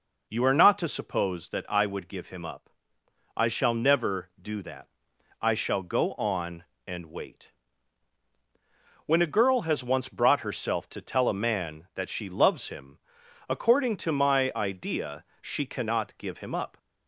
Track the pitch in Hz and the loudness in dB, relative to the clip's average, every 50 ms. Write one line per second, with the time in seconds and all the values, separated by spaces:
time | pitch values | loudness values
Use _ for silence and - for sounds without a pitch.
0 | _ _ _ _ _ _ 110 117 123 131 135 147 175 202 196 - 180 147 - - | _ _ _ _ _ _ -2 2 2 4 6 8 8 8 6 4 -4 -6 -4 -8
1 | 117 - - 113 104 95 90 85 - - - 98 - - 104 104 107 101 98 98 | -10 -4 0 0 0 0 0 -4 -6 -6 -6 -6 -4 0 0 0 2 2 -2 -6
2 | 90 _ 98 92 82 - 90 87 87 80 71 67 _ _ _ _ _ _ _ _ | -6 _ -8 -8 -8 -8 -10 -8 -8 -8 -10 -10 _ _ _ _ _ _ _ _
3 | _ _ _ _ _ _ _ - 113 117 - - 139 120 117 117 117 135 143 127 | _ _ _ _ _ _ _ 0 0 0 0 0 0 0 0 2 4 4 4 4
4 | 117 104 98 92 85 _ _ - 90 104 107 104 87 82 73 67 64 _ _ _ | 2 -2 -2 -2 -6 _ _ -14 -8 -6 -6 -6 -6 -8 -12 -12 -16 _ _ _
5 | _ _ _ _ _ _ _ _ - 113 113 107 - - 110 98 92 90 113 120 | _ _ _ _ _ _ _ _ 0 0 0 0 0 -2 -2 -2 -2 -2 0 0
6 | 156 196 - - 120 104 95 90 85 87 85 82 - _ _ _ _ - 90 87 | 0 0 -2 -2 -2 -2 0 -2 -4 -6 -8 -12 -14 _ _ _ _ -10 -10 -8
7 | 82 78 80 85 76 67 - _ - - _ _ _ _ _ _ _ _ _ _ | -10 -8 -8 -8 -8 -8 -12 _ -20 -20 _ _ _ _ _ _ _ _ _ _
8 | _ _ _ _ _ _ _ _ _ _ _ _ _ _ _ _ _ _ _ _ | _ _ _ _ _ _ _ _ _ _ _ _ _ _ _ _ _ _ _ _
9 | _ - 160 170 175 156 135 202 240 262 262 247 170 160 156 143 127 120 131 131 | _ 2 4 4 4 2 4 4 4 4 4 2 2 0 -2 0 2 0 0 0
10 | 127 - - 90 120 123 143 135 - 107 98 - - 113 95 87 - _ - 104 | 0 -4 -2 4 4 4 4 4 0 -6 -6 -4 -2 -2 -2 -2 -2 _ -14 -12
11 | - - - 131 127 117 101 98 110 117 110 98 87 78 76 78 85 _ _ 95 | -12 -2 0 2 2 2 0 0 0 0 0 -2 -2 -6 -8 -14 -18 _ _ -8
12 | 92 - - - 107 92 90 104 143 190 185 131 - - 90 73 67 67 71 _ | -6 -6 -6 -8 -8 -8 2 4 4 4 4 0 -10 -10 -10 -12 -14 -16 -20 _
13 | _ _ _ - - - - - - - 139 - - - 240 277 269 247 214 180 | _ _ _ -20 -20 -20 -20 -20 -6 -6 -6 0 4 4 4 4 4 0 -2 -2
14 | - 170 151 139 139 139 139 135 131 131 - 113 104 98 98 92 - 202 185 104 | -2 -2 0 2 2 2 4 2 0 0 -2 -2 -2 -2 -4 -6 -8 -6 -4 -4
15 | 80 73 73 78 _ _ _ _ - - - - 143 - - 135 117 107 117 113 | -4 -6 -8 -12 _ _ _ _ -10 -8 -4 -4 -4 -4 -4 -4 -2 -2 -2 -2
16 | 107 - - _ - - 90 - - 107 151 180 135 - - _ _ _ _ _ | -4 -6 -10 _ -8 -8 -6 -6 -8 -8 -6 -6 -6 -8 -12 _ _ _ _ _
17 | _ | _